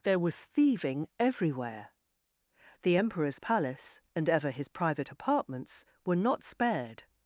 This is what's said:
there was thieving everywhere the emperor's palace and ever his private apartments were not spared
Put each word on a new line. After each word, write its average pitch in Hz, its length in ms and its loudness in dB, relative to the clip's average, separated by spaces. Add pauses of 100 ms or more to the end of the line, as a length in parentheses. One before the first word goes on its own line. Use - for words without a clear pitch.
there 190 160 2
was 170 160 2
thieving 170 720 0 (100)
everywhere 127 720 -2 (920)
the 175 140 4
emperor's 175 440 0
palace - 640 -2 (140)
and 160 140 2
ever 147 220 2
his 127 180 -6
private 151 420 -2
apartments - 760 -4 (200)
were 180 100 0
not 220 280 0
spared 143 600 -4 (200)